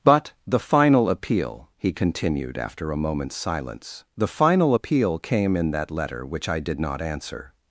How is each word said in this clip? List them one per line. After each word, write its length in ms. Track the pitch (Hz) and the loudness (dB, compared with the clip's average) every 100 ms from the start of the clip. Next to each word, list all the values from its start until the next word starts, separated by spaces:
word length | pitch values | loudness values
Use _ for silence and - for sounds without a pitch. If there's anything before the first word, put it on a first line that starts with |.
But 300 | 139 147 - _ - | 8 6 2 _ -2
the 120 | 123 | -2
final 520 | - 147 147 135 104 | 2 4 6 6 4
appeal," 580 | 90 - 101 62 57 - _ | -2 -2 -2 -2 -8 -20 _
he 160 | 98 | -4
continued 640 | - 90 - 87 73 64 62 | 0 -2 0 -2 -2 -4 -6
after 340 | 55 - 78 | -8 -6 -4
a 60 | 76 | -2
moment's 400 | 78 76 67 - | -2 -2 -6 -6
silence, 680 | - 80 64 57 - - _ - | -4 -4 -6 -12 -16 -20 _ -4
"the 120 | 107 | -4
final 460 | - 156 185 160 | 2 4 4 4
appeal 460 | 117 - 143 104 82 | 2 2 0 2 -2
came 380 | - 113 98 90 | -2 0 2 2
in 160 | 82 | 0
that 200 | 76 76 | -2 -4
letter 340 | 80 73 64 | -6 -6 -8
which 240 | 67 78 - | -8 -8 -4
I 120 | 82 | -4
did 180 | 78 73 | -4 -4
not 220 | 78 69 | -4 -4
answer. 520 | 80 76 - 58 60 _ _ | -6 -6 -8 -12 -14 _ _